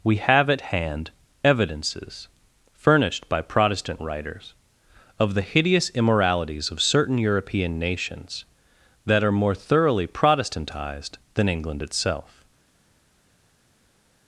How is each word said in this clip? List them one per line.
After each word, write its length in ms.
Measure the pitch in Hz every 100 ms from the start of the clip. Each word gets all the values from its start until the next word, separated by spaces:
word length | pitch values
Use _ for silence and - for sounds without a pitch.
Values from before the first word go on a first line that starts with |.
We 120 | 110
have 340 | 107 - 135 143
at 120 | 139
hand 500 | - 92 82 76 80 _ _ _
evidences, 840 | 143 127 92 76 - - - - - _ _ _ _
furnished 580 | _ - 151 101 - -
by 140 | 82
Protestant 580 | - 113 107 95 - 80
writers, 540 | 80 76 78 - - _ _ _ _ _ _ _
of 160 | 107
the 80 | 98
hideous 480 | 92 156 170 180 -
immoralities 800 | 127 113 107 92 87 78 78 -
of 100 | 78
certain 380 | - 143 123 127
European 580 | 107 101 - 101 87 82
nations 680 | 85 90 - - 82 - - _ _ _ _ _
that 180 | - 107
are 80 | 104
more 220 | 101 104
thoroughly 540 | 95 - 151 160 110 85
Protestantized 1120 | - 151 147 120 - 76 73 73 71 - - _
than 140 | - 101
England 340 | 82 78 73
itself. 640 | 73 - - 76 - _ _ _ _ _ _ _ _ _ _ _ _ _ _ _ _ _ _ _